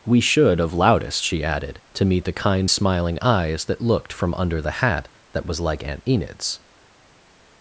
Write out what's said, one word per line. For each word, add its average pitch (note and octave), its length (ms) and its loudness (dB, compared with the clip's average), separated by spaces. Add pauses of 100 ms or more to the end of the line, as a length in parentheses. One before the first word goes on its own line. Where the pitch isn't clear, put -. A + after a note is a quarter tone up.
"We A#2+ 160 4
should, A2+ 400 4
of E2+ 140 0
loudest," F#2 500 2
she E2 200 -4
added D#2 360 -6 (140)
to - 120 0
meet F#2 200 2
the F2 80 -4
kind F#2+ 380 0
smiling F2 520 0
eyes F2 440 0
that - 160 -4
looked A2+ 320 0
from F2+ 220 -2
under E2+ 260 -2
the D2+ 180 -4
hat A2 300 0 (240)
that - 140 -6
was E2 140 -6
like D#2 240 -4
Aunt C#2+ 220 -10
Enid's. - 540 -4 (1000)